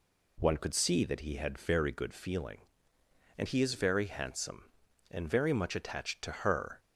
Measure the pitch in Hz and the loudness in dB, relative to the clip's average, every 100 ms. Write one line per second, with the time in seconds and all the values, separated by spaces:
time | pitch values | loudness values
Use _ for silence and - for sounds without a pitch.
0 | _ _ _ - 82 78 - - - 175 | _ _ _ 2 2 2 0 0 2 2
1 | 110 71 73 71 76 69 - 82 73 64 | 2 0 -2 -2 -4 -4 2 2 2 0
2 | - - - 90 64 50 - _ _ _ | -6 -6 -4 -4 -4 -12 -18 _ _ _
3 | _ _ _ - 107 131 131 117 95 95 | _ _ _ -6 0 2 2 2 2 2
4 | 104 - 67 - - 50 - _ _ _ | 0 -4 -6 -6 -8 -10 -16 _ _ _
5 | _ 90 82 117 151 113 87 - - 71 | _ -6 2 2 4 2 2 -2 -4 -6
6 | - - - - 107 82 - - _ | -6 -6 -8 0 2 2 0 -12 _